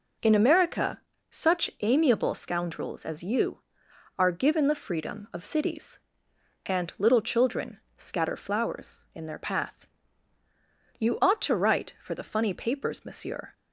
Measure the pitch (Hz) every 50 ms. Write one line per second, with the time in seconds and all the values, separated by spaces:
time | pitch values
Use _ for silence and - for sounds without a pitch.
0 | _ _ _ _ - 220 214 208 208 247 320 381 349 330 - 208 143 - - -
1 | _ _ _ _ _ _ - - - 320 359 339 - - _ _ - 214 254 302
2 | 320 285 220 - - 131 - - - - 175 175 175 170 156 - 175 127 - -
3 | - 160 156 160 170 185 240 262 185 - - _ _ _ _ _ _ _ - -
4 | - - _ - 185 185 175 - 254 294 311 330 285 277 302 - - - 180 156
5 | - - - - 202 - - 180 - - - 311 - 160 - - - - - -
6 | _ _ _ _ _ _ _ _ _ _ _ _ _ - 190 185 175 170 - -
7 | - 233 262 226 214 - - 233 254 233 - 151 - - - _ _ _ _ -
8 | - - - - 165 - - - - - 202 220 233 180 - - - - - -
9 | - _ _ 170 160 156 151 - - - 196 170 139 - - _ - _ _ _
10 | _ _ _ _ _ _ _ _ _ _ _ _ _ _ _ _ _ _ _ _
11 | 220 233 247 - - 330 440 - - - 254 180 185 220 185 - - - - _
12 | - - - - - - - 214 226 214 180 - - 226 277 269 - - - -
13 | _ 196 190 - - 131 - - - - _ _ _ _